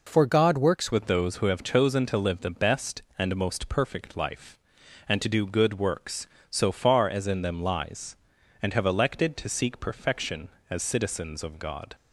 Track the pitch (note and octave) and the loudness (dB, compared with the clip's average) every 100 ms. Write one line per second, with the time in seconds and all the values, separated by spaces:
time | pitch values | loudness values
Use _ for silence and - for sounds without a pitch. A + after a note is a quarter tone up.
0 | - D#3+ C3+ D#3 E3 C#3+ D3 F3+ - A2 | 2 4 6 6 6 6 2 2 0 0
1 | - F2+ F2+ - G#2 F#2 - B2+ C3+ C3 | 2 2 2 0 0 0 2 2 4 2
2 | B2 G#2+ G2 F2+ F2 F2 G2+ C#3 - - | 0 0 0 0 -6 0 2 2 -4 -12
3 | - - F#2+ F#2 F#2 - - - C3+ - | -14 -4 -2 0 -2 -4 -4 -2 -2 -6
4 | - - D2 - - - _ _ - - | -10 -6 -6 -6 -18 -20 _ _ -20 -18
5 | - G2+ A2+ G#2+ G2 G#2+ A2 G2+ G2 E2 | -2 -2 2 0 0 2 2 2 -2 -2
6 | - - - _ _ - G2+ - B2 B2+ | -8 -12 -12 _ _ 0 0 4 4 4
7 | G2+ G2+ G2 F#2+ F2+ E2+ F2+ F2 D#2 - | 4 -2 -2 -2 -2 -2 -2 -2 -6 -10
8 | - - _ _ _ _ G2 A#2 F#2+ F#2+ | -14 -16 _ _ _ _ -2 2 2 2
9 | C3 - D#3+ D3 - - B2 - - - | 0 0 -2 -2 -8 -2 -4 -2 -8 -4
10 | - B2+ - D#2 D#2+ _ _ F2+ - A#2+ | -4 -4 -6 -8 -12 _ _ -6 -2 -2
11 | G2 - E2 D#2 E2 D#2 D#2 C#2 - - | -2 -4 -8 -8 -10 -8 -8 -8 -12 -18
12 | _ | _